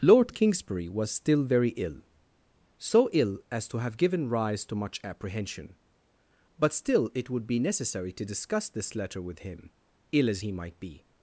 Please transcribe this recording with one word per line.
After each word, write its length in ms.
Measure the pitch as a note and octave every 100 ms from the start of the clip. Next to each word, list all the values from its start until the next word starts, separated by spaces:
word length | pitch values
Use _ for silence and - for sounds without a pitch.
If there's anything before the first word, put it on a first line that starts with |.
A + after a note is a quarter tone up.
Lord 300 | C#3+ B3 A#3+
Kingsbury 560 | - A3 F#3+ - F#2 E2+
was 220 | G2+ A2
still 320 | - - D3+
very 260 | C3 B2 A#2+ A#2
ill, 240 | F2+ D2 _ _ _ _ _ _ _ _
so 280 | - A3 B3+
ill 240 | D#3+ G#2+ G2 _
as 160 | A#2 -
to 100 | A#2
have 240 | A#2+ A2
given 280 | F3 F3+ C3
rise 360 | A#2 G#2+ G#2+
to 100 | -
much 240 | G#2 G#2 -
apprehension; 720 | G2+ F2+ G2 G#2 G2 - D2+ - _ _ _ _ _ _ _ -
but 160 | D3+
still 380 | - - A3+ A2+
it 160 | C3 A#2+
would 160 | B2
be 140 | A2+ A#2+
necessary 520 | D3+ G#3 C3 G2 F#2
to 120 | -
discuss 420 | G#2 - - G#3+ -
this 280 | A2 -
letter 260 | A2 F#2+ G2
with 200 | F2+ E2+
him, 280 | F#2+ F2 E2 _ _ _ _
ill 160 | D3 B2
as 140 | F#2+
he 140 | G#2
might 260 | F2+ E2+ -
be. 260 | F#2 C#2 _ _